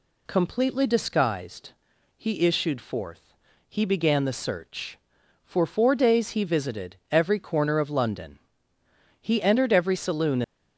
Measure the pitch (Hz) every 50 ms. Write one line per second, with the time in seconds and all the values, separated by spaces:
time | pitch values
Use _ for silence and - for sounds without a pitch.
0 | _ _ _ _ _ - - 190 180 - - - 254 262 - 254 277 214 233 226
1 | - - - 160 135 117 104 92 92 92 - - - - _ _ _ _ _ _
2 | _ _ _ _ - 220 208 - 170 175 170 - - 165 143 123 - - - 117
3 | 98 85 85 _ _ _ _ _ _ _ _ _ _ _ - 208 214 185 196 170
4 | 165 156 147 143 139 135 123 - - - 101 85 80 _ - - - - - _
5 | _ _ _ _ _ _ _ _ _ _ - 180 165 156 - 214 226 254 285 233
6 | 277 233 226 233 214 - - 220 208 160 165 156 135 139 110 107 92 90 - _
7 | _ _ 147 160 165 165 208 208 - - - 151 147 147 151 156 147 143 147 139
8 | 120 113 101 92 85 73 71 _ _ _ _ _ _ _ _ _ _ _ _ _
9 | _ _ _ _ _ - 233 233 - 196 214 247 262 233 214 180 170 190 190 180
10 | - - 160 151 160 151 135 127 120 _ _ _ _ _ _